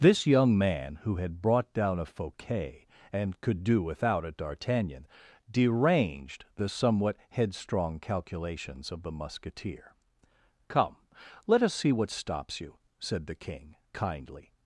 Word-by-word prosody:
This 190 Hz, +6 st, +9 dB
young 130 Hz, -6 st, +7 dB
man 80 Hz, -8 st, +1 dB
who 105 Hz, -3 st, -1 dB
had 90 Hz, -1 st, -5 dB
brought 115 Hz, +2 st, +4 dB
down 100 Hz, -5 st, +1 dB
a 80 Hz, -, -4 dB
Fouquet, -, -, -7 dB, 0.3 s
and 100 Hz, -2 st, -2 dB
could 90 Hz, -1 st, -1 dB
do 115 Hz, -2 st, +4 dB
without 85 Hz, +2 st, 0 dB
a 80 Hz, -, -7 dB
D'Artagnan, 80 Hz, -, -3 dB, 0.5 s
deranged 120 Hz, -, +3 dB
the 100 Hz, -1 st, -2 dB
somewhat 105 Hz, -2 st, +2 dB
headstrong 95 Hz, -7 st, -1 dB
calculations 80 Hz, -4 st, -6 dB
of 85 Hz, -1 st, -9 dB
the 80 Hz, -, -7 dB
musketeer. 75 Hz, -2 st, -10 dB, 0.7 s
"Come, -, -, +3 dB, 0.5 s
let 235 Hz, +3 st, +7 dB
us 230 Hz, -6 st, +4 dB
see 150 Hz, -, +3 dB
what 110 Hz, -5 st, +1 dB
stops -, -, -5 dB
you?" -, -, -14 dB, 0.2 s
said 75 Hz, -, -4 dB
the -, -, -7 dB
king, 75 Hz, 0 st, -12 dB, 0.2 s
kindly. 65 Hz, -4 st, -6 dB
95 Hz, 140 wpm, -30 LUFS, 80-115 Hz, 0.7 s, This